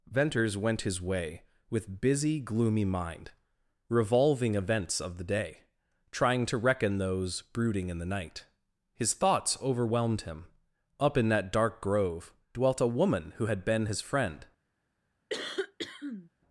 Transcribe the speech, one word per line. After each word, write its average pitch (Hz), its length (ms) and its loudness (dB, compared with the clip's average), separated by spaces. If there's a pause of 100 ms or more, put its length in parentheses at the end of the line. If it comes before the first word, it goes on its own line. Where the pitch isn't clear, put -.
Venters 120 500 2
went 110 240 0
his 90 200 -2
way 87 420 -4 (260)
with 98 320 -4
busy, 143 380 0
gloomy 107 460 2
mind, 90 460 -4 (560)
revolving 120 680 4
events 98 440 0
of 87 180 -8
the 90 60 -10
day, 95 380 -4 (500)
trying 123 340 2
to 127 120 -2
reckon 110 400 2
those 95 440 -2
brooding 104 480 -2
in 87 80 -6
the 85 80 -6
night. 90 400 -8 (480)
His 113 200 0
thoughts - 480 2
overwhelmed 117 600 0
him. 82 300 -12 (480)
Up 143 180 2
in 113 120 4
that 98 220 2
dark 113 300 0
grove 98 520 0 (200)
dwelt 131 280 2
a 127 60 4
woman 120 500 0
who 117 80 0
had 104 200 -2
been 110 220 2
his 104 160 -2
friend. 104 460 -2 (2000)